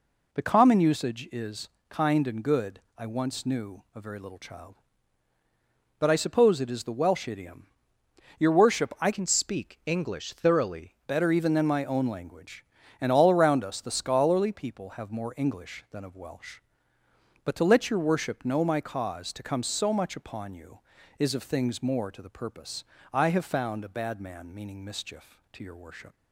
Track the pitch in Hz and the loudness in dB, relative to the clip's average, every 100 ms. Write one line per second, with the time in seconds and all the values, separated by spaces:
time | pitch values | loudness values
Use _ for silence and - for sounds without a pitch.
0 | _ _ _ - - 208 254 214 160 147 | _ _ _ -6 2 8 8 8 6 4
1 | 127 117 - 120 110 104 - _ _ - | -2 -6 -10 -8 -8 -10 -16 _ _ -2
2 | 151 151 131 110 117 147 101 95 _ - | 2 4 2 -2 0 0 0 -12 _ -12
3 | 113 117 127 - 131 131 104 95 _ 113 | -8 -4 -4 -4 -4 -4 -6 -14 _ -16
4 | 104 104 95 92 - 87 82 - _ _ | -12 -12 -12 -16 -18 -18 -18 -20 _ _
5 | _ _ _ _ _ _ _ _ _ _ | _ _ _ _ _ _ _ _ _ _
6 | 151 156 - - 233 156 123 120 - 117 | 2 2 2 6 6 6 -2 -4 -6 0
7 | 170 180 - 98 90 90 - _ _ _ | 0 0 -4 -10 -12 -16 -20 _ _ _
8 | _ _ - - 156 160 226 - 139 - | _ _ -20 0 4 8 6 6 -4 0
9 | 180 202 185 - - 190 101 - - 175 | -2 -2 -2 -2 0 -6 -6 -12 -4 -4
10 | 147 87 - - 165 170 107 82 80 _ | -4 -8 -10 0 4 4 2 -6 -14 _
11 | - 143 170 170 160 156 151 143 139 131 | -4 0 2 2 4 2 2 0 0 0
12 | 127 98 87 85 82 - _ _ - _ | 0 -4 -12 -18 -20 -20 _ _ -20 _
13 | 127 131 175 175 156 139 98 - - - | 2 6 8 8 6 4 -2 -10 -8 -6
14 | - 131 147 185 202 - 127 107 95 - | 0 2 4 2 0 -4 -10 -10 -14 -12
15 | 104 113 117 127 139 92 82 - _ 107 | -8 -6 -6 -2 -2 -2 -14 -18 _ -14
16 | 95 92 85 85 - - _ _ _ _ | -14 -14 -16 -16 -18 -20 _ _ _ _
17 | _ _ _ _ - - 170 247 - 202 | _ _ _ _ -8 0 4 4 4 -2
18 | 151 156 - 110 123 143 165 156 - 135 | 0 0 -2 -6 -4 0 0 -2 -4 -6
19 | 113 87 90 - - 135 117 - 208 214 | -6 -8 -12 -14 -6 -6 -4 -2 -2 0
20 | 180 - - 113 101 87 80 - _ _ | -4 -8 -12 -12 -12 -14 -18 -20 _ _
21 | - _ 143 131 - 143 123 113 127 131 | -20 _ -2 -2 -4 -2 -2 -2 -4 -2
22 | 98 - 95 - 117 - 73 - - - | -4 -10 -20 -12 -12 -10 -14 -16 -16 -20
23 | - 127 160 180 - 139 120 107 101 117 | -6 0 2 0 0 -2 -2 -6 -8 -8
24 | 113 104 95 87 87 98 104 98 101 101 | -6 -8 -10 -12 -14 -14 -12 -12 -10 -10
25 | - 73 - _ _ - 98 87 85 - | -12 -16 -20 _ _ -16 -14 -14 -18 -18
26 | - _ _ | -20 _ _